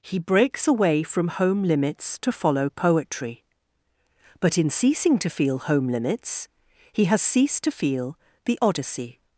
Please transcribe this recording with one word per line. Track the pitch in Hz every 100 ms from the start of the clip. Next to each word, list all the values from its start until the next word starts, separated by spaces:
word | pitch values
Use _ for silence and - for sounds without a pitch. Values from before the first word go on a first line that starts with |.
He | - 190
breaks | 165 190 262 - -
away | 233 185 151
from | 160 - 170
home | - 185 196
limits | 190 147 139 - - -
to | -
follow | - 165 139 139
poetry. | - 175 160 131 - 120 120 _ _ _ _ _ _ _ _ _ _
But | 180 175
in | 156
ceasing | - 254 311 349 240
to | 170
feel | - 135 135
home | - 147 131
limits | 120 120 226 - - - _ _ _ _
he | -
has | 190 214
ceased | - 247 277 -
to | -
feel | - 143 131 123 - _ _
the | - 240
"Odyssey." | 220 165 131 - 120 - _